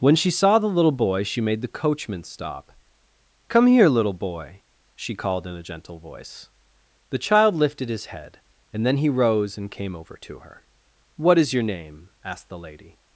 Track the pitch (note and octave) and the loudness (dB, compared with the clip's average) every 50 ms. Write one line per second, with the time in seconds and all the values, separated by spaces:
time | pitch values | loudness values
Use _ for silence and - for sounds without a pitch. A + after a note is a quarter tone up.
0 | B2 C#3 D#3 D#3+ - F#3 E3+ - G3 G3 G#3+ A3 G#3 G#3 F#3+ F3 E3 D#3+ C#3 B2 | 6 6 4 4 2 -2 0 2 4 4 4 4 2 0 0 2 2 2 2 2
1 | A#2 G2 F#2 F#2+ G#2 - - A#2+ A2+ A2 A2 A2 A#2 A#2 - - - D3+ D3+ D3+ | 0 0 0 -2 -2 -4 -4 -2 0 0 -2 -2 -4 -10 -8 -4 -2 -2 -2 -2
2 | - - G2 F2 E2 - - - D#2+ D#2 C#2+ C#2 - _ _ _ _ _ _ _ | -6 -8 -8 -10 -10 -14 -14 -10 -10 -10 -10 -12 -14 _ _ _ _ _ _ _
3 | _ _ _ _ _ _ _ _ _ _ - A#3 B3 B3 B3 B3+ G3+ D#3+ B2+ A#2 | _ _ _ _ _ _ _ _ _ _ 4 4 6 6 6 8 6 6 6 4
4 | G#2+ G#2 F#2+ F2 G2+ F#2 E2+ E2 D2+ C#2 F2+ - _ _ _ _ _ _ _ - | 2 0 -2 -4 -6 -6 -6 -8 -12 -14 -18 -20 _ _ _ _ _ _ _ -14
5 | - - A2 - - G2 F#2 F#2 E2+ F2+ F2 E2+ E2+ - E2+ D#2+ - - E2+ E2 | -10 -10 -10 -6 -4 -4 -4 -4 -6 -8 -10 -10 -10 -12 -14 -14 -12 -16 -16 -16
6 | D#2+ D#2+ C#2 A#1 - - - - - _ _ _ _ _ _ _ _ _ _ _ | -14 -16 -16 -16 -16 -18 -20 -20 -20 _ _ _ _ _ _ _ _ _ _ _
7 | _ _ C#3 B2+ - - G#3+ G#3+ A3 A3 F3+ D#3 D3+ C#3 - - B2+ A#2 A#2 G#2 | _ _ -8 -6 -2 2 4 4 4 4 4 2 0 0 0 -6 -6 -6 -6 -6
8 | - - - D#2+ D2+ - - _ _ _ _ _ _ _ - G#2+ A2+ B2 C3+ C#3 | -8 -12 -14 -14 -14 -18 -20 _ _ _ _ _ _ _ -6 -2 0 0 2 2
9 | D3+ D3+ C3 B2+ B2 A#2 A2 G#2+ G#2 G2+ - G#2+ G2+ G2 - - G2 G2 F2+ E2 | 2 2 2 4 4 4 4 2 0 -2 -4 -10 -10 -10 -8 -8 -8 -8 -8 -10
10 | E2 _ - - - - D2+ - - - - - _ _ _ _ _ _ _ _ | -12 _ -18 -20 -16 -16 -16 -16 -16 -20 -20 -20 _ _ _ _ _ _ _ _
11 | _ _ _ - D3+ F3 F3 E3+ D3+ - C3 B2 A2+ G#2+ G2 E2+ D#2+ D2+ D2+ D#2 | _ _ _ 0 2 4 4 4 4 2 0 0 0 0 -4 -6 -8 -14 -16 -20
12 | E2+ F#2 _ _ _ G2 F2+ - - _ F#2+ E2+ E2+ D#2+ D2+ D2+ D#2 E2 E2 _ | -20 -20 _ _ _ -14 -14 -14 -14 _ -14 -14 -14 -16 -16 -18 -20 -20 _ _
13 | _ _ _ | _ _ _